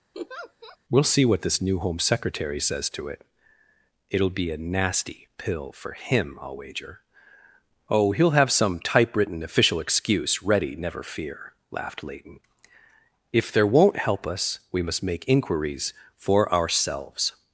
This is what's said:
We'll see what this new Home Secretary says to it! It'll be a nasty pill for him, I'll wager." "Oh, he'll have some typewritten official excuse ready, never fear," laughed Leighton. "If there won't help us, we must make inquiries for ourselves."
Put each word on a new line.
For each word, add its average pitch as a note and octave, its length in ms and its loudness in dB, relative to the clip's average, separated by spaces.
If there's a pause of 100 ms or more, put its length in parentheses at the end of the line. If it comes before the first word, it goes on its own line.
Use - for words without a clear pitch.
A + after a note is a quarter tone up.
(880)
We'll C#3 140 4
see C#3+ 220 2
what G#2+ 160 2
this - 200 -4
new F#2+ 180 -2
Home E2 200 -4
Secretary D#2+ 600 -2
says - 300 -4
to C#2+ 180 -10
it! - 160 -14 (840)
It'll F#2+ 200 0
be F2+ 220 -4
a D#2 60 -6
nasty F#2 720 -4 (100)
pill D2 360 -6
for - 180 -10
him, D2+ 500 -2
I'll C2+ 160 -10
wager." C#2 460 -12 (880)
"Oh, G#2 220 4
he'll D3+ 260 4
have C#3 140 6
some F#2+ 300 2
typewritten G#2 640 2
official - 380 2
excuse - 640 0
ready, F2+ 320 2
never E2 280 -6
fear," - 500 -10 (180)
laughed - 320 -8
Leighton. C#2+ 360 -14 (920)
"If A2+ 180 2
there G#2+ 140 6
won't D3 320 6
help - 300 -2
us, - 320 -4 (120)
we F2+ 120 0
must E2 180 -4
make F2+ 260 -4
inquiries D#2 680 0 (200)
for G2+ 380 2
ourselves." D#2 800 -2 (220)